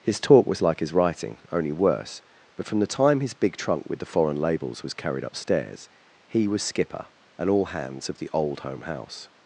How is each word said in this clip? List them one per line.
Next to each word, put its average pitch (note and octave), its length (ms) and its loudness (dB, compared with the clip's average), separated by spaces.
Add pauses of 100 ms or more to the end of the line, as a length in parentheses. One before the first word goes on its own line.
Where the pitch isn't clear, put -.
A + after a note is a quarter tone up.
His - 180 -2
talk C3 280 10
was F#2 160 0
like E2 160 2
his D#2 140 -4
writing, E2+ 440 0 (140)
only D#2 220 0
worse, D#2+ 480 0 (340)
but F2+ 100 -8
from G#2+ 140 -2
the G#2 60 4
time C#3 340 2
his C3+ 140 -4
big G2 240 0
trunk - 340 -2
with - 100 -6
the - 60 -8
foreign D#2 320 2
labels D2+ 460 -2
was - 100 -8
carried C2+ 300 -4
upstairs, A#1+ 680 -4 (380)
he A2 200 0
was G2+ 140 -2
skipper - 460 -4 (320)
and F2 100 -2
all G2 180 4
hands C2+ 440 -8
of - 80 -10
the - 120 -8
"Old D2+ 280 -2
Home C2 240 -10
House." C#2 460 -10 (160)